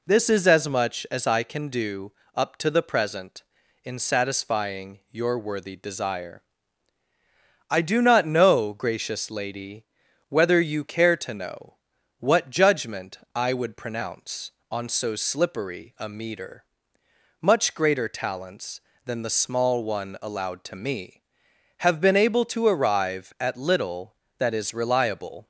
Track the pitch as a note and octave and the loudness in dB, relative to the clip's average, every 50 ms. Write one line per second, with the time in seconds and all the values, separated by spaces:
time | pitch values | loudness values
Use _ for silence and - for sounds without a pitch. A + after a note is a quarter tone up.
0 | _ - F#3+ A3+ A3+ - A3 G#3 F3 F#3 E3 D#3+ C#3+ D3+ C3+ B2 A#2+ A#2 - - | _ 4 4 4 6 4 2 4 6 6 6 6 4 0 0 0 0 0 -2 -8
1 | - - B2+ B2+ - C3 A2+ A2+ A#2+ - - D3+ D3+ C#3+ B2 A#2+ A2 G#2 G2+ G2 | -8 -6 -6 -2 0 2 2 0 0 -4 -8 -8 -8 -4 -4 -2 -2 -2 -6 -8
2 | F#2+ G#2 _ _ _ _ _ B2 C3+ - - _ - D#3 D3 E3 D#3+ - - B2 | -10 -12 _ _ _ _ _ -4 -4 -4 -4 _ -2 2 2 2 0 2 0 0
3 | G#2+ G2+ G2+ G2 F#2 F#2 _ - _ _ _ _ _ _ _ _ _ B2+ B2+ B2 | 0 0 -4 -10 -12 -12 _ -20 _ _ _ _ _ _ _ _ _ -12 -8 -6
4 | - - D3 B2 B2+ C3+ C3 - - _ A#2 G#2+ G#2 G2+ G2 F#2+ F#2+ G2 G2 G2 | -2 0 2 2 2 2 -2 -4 -2 _ -2 -2 -2 -4 -6 -8 -10 -12 -16 _
5 | _ _ - A2+ A#2 A#2+ B2 A#2+ G#2 G#2 G2+ G2 F2 G2 F#2+ F#2 - G#2 G2 G2+ | _ _ -8 -4 -2 -2 -2 -2 -4 -6 -6 -6 -6 -8 -12 -10 -10 -10 -6 -4
6 | G#2 G2 F#2+ F2+ F2 E2+ F#2+ G2 _ _ _ _ _ _ _ _ _ _ _ _ | -4 -4 -4 -4 -8 -10 -14 -18 _ _ _ _ _ _ _ _ _ _ _ _
7 | _ _ _ _ _ _ _ _ _ _ _ _ _ _ C#3+ E3 E3+ D3+ G#3 A#3+ | _ _ _ _ _ _ _ _ _ _ _ _ _ _ 0 0 2 2 2 4
8 | A#3+ A#3+ A#3+ G#3+ D#3 D#3+ D3+ D#3+ F#3 G3 D#3+ B2+ A2 G#2 G#2 G2+ - A#2+ A2+ G#2+ | 6 6 6 6 6 4 6 6 8 8 8 4 2 -2 -4 -2 -2 -2 -2 -2
9 | - - A2 G2 - - A2 G#2 G2+ G2+ G2 G2 G2 G2 G2+ A2 _ _ _ _ | -4 -6 -6 -6 -6 -8 -6 -6 -6 -6 -8 -10 -10 -10 -12 -14 _ _ _ _
10 | _ _ _ _ _ _ C3+ D3+ E3+ E3+ F3+ E3+ E3+ D3+ D3+ D3+ C#3+ - - E3+ | _ _ _ _ _ _ 2 2 4 4 4 2 2 2 -2 -4 -4 -4 0 2
11 | E3+ F3 E3+ E3 - - A2 G2+ F#2 F2 - - - - _ _ _ _ _ _ | 4 4 4 0 -4 -10 -8 -8 -8 -10 -10 -12 -16 -20 _ _ _ _ _ _
12 | _ _ _ _ - B2+ D#3+ F3+ F3 C#3 B2 - F#3+ G3 G3 D3 - A#2+ G#2+ F#2+ | _ _ _ _ 2 4 4 4 2 -2 2 4 4 4 4 2 -4 -8 -8 -8
13 | F#2 F#2+ - - _ _ _ A#2+ B2 B2+ C3 B2 B2+ A2+ - - - A#2 A2 A2+ | -10 -12 -18 -20 _ _ _ -2 -2 -2 -2 -2 -4 -6 -8 -10 -10 -8 -6 -6
14 | A2 F2+ - - _ - - - - - _ _ _ _ A#2+ A#2+ A#2+ A#2 - - | -6 -6 -8 -12 _ -14 -12 -12 -12 -16 _ _ _ _ -6 -6 -4 -4 -4 -2
15 | - A#2 A2 G#2 - - - C3+ E3+ E3+ - A#2 G2+ F#2 F2 F#2 F#2 A#2+ _ _ | -2 -2 -4 -4 -4 -4 0 0 -2 0 0 -6 -6 -6 -8 -10 -12 -16 _ _
16 | A2 G#2 G#2 G#2+ A2+ A2+ G#2+ - F#2+ - - - _ _ _ _ _ _ _ _ | -10 -10 -8 -8 -8 -8 -8 -10 -12 -14 -14 -18 _ _ _ _ _ _ _ _
17 | _ _ _ _ _ _ _ _ - F3+ A3+ A3 - - _ - D#3 D3+ D3 C3 | _ _ _ _ _ _ _ _ 2 2 4 4 2 -4 _ 2 2 2 2 2
18 | A#2 G#2+ - - - G#2+ F#2+ F#2 F#2 F#2 F#2 - - - - - _ _ _ _ | -2 -6 -6 -6 -6 -6 -6 -6 -10 -14 -14 -16 -14 -16 -16 -16 _ _ _ _
19 | _ B2 A#2+ A#2 A2+ A2+ - - - - B2+ B2+ B2+ B2+ B2 A#2+ A2+ G#2+ G#2+ G2+ | _ -8 -6 -6 -4 -2 -2 -2 -2 0 0 0 2 2 2 0 -2 -4 -4 -4
20 | G2 G2 F#2+ - - G#2+ G#2 G2 F#2+ F#2 F#2 F2+ _ - - F#2+ G#2 C#3 C3+ G#2 | -6 -8 -10 -10 -10 -8 -6 -4 -4 -4 -6 -8 _ -14 -12 -8 -6 -4 -4 -6
21 | F2+ - _ _ _ _ _ _ _ _ _ _ _ _ _ _ - F3 E3+ D3+ | -8 -12 _ _ _ _ _ _ _ _ _ _ _ _ _ _ 2 2 2 4
22 | E3+ F#3+ F#3+ G3 G#3+ A#3 G#3+ A#3+ A#3 A#3 - A#3 A3+ A3 F#3+ D3 C3+ A2 G#2 G2 | 4 4 6 6 4 4 2 0 -2 -2 -2 2 2 2 4 4 2 2 2 2
23 | F#2+ F#2 F#2+ F#2+ F#2 - - _ B2+ B2+ - B2 C3+ D#3+ F#3 D#3+ A2 F2+ F2 F2+ | 0 -2 -4 -8 -12 -16 -10 _ -4 -4 -4 -4 0 0 2 2 0 -4 -4 -8
24 | F#2 G#2 _ _ _ _ _ _ B2+ A#2+ A2 A2 G#2 - - A2+ A#2 A#2 B2 C3 | -10 -14 _ _ _ _ _ _ -2 0 0 -2 -4 -4 -4 -4 0 2 2 2
25 | B2+ A2+ F#2+ F2 F#2 E2 C#2+ F2+ A2 | 2 0 -2 -6 -8 -12 -12 -12 -16